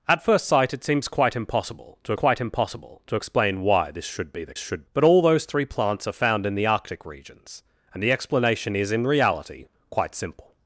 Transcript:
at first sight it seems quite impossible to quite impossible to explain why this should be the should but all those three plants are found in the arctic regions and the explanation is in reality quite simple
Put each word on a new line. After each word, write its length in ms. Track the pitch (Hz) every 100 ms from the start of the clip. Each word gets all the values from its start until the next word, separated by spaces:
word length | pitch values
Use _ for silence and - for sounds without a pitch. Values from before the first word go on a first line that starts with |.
| -
at 160 | 165
first 220 | - 208
sight 280 | - 147 131
it 100 | 135
seems 240 | - 147 -
quite 280 | - 123
impossible 600 | 123 107 113 - - - -
to 100 | -
quite 280 | 107 139 123
impossible 600 | 117 - 107 - 64 - -
to 100 | 110
explain 460 | - 123 104 95
why 300 | 95 95 76
this 140 | 80 -
should 260 | - 80
be 120 | 85
the 100 | 80 -
should 260 | - 87 _
but 120 | 143
all 160 | 156 180
those 240 | 165 160
three 200 | - 147
plants 420 | 139 - 104 104 -
are 60 |
found 340 | - 120 107 101
in 80 |
the 120 | 101 107
arctic 380 | 107 - 90
regions 580 | 82 71 - - - - _ _ _
and 100 | -
the 100 | 113
explanation 640 | 131 - 135 120 110 113 101
is 160 | 101
in 140 | 113 123
reality 600 | 147 117 80 - 69 - _ _
quite 240 | - 82
simple 400 | - 87 - - _